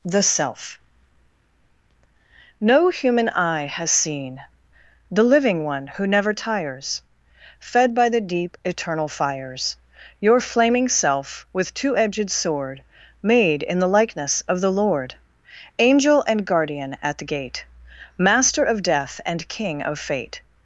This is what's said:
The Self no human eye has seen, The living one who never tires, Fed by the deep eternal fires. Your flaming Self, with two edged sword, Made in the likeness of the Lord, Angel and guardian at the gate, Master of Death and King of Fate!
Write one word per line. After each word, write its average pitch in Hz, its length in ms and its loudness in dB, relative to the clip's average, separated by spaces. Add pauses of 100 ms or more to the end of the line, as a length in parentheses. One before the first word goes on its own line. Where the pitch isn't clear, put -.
The 190 200 0
Self - 560 -4 (1800)
no 269 300 6
human 240 400 2
eye 165 380 0
has 160 240 -6
seen, 135 500 -2 (720)
The 196 100 2
living 240 420 4
one 139 220 -4
who 196 220 -6
never 202 260 2
tires, 165 720 -6 (560)
Fed 247 340 2
by 240 160 2
the 233 120 0
deep 175 440 -4
eternal 160 420 -4
fires. 135 680 -6 (420)
Your 233 220 4
flaming 240 480 2
Self, 139 640 -2
with 185 220 -2
two 269 200 -2
edged 208 360 0
sword, 135 500 -4 (400)
Made 196 400 4
in 180 160 -2
the 185 160 2
likeness 202 540 0
of 180 120 0
the 190 120 2
Lord, 190 420 0 (640)
Angel 277 480 4
and 214 220 0
guardian 147 560 -2
at 147 160 -6
the 147 120 -10
gate, 139 360 -8 (500)
Master 220 460 2
of 220 180 0
Death 147 420 -2
and 170 240 -6
King 160 360 -6
of 147 160 -6
Fate! - 420 -8 (240)